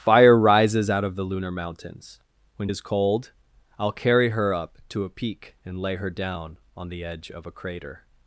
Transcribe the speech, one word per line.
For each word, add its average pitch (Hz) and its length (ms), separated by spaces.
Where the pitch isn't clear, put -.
"Fire 120 340
rises 107 540
out 101 140
of 95 120
the 98 60
lunar 95 300
mountains: 85 640
when 101 120
is 98 160
cold, 101 480
I'll 104 140
carry 123 380
her 107 220
up 82 360
to 101 160
a 90 60
peak, - 440
and 92 140
lay 95 200
her 95 120
down 87 480
on 87 140
the 87 140
edge 85 260
of 85 160
a 85 60
crater." 85 560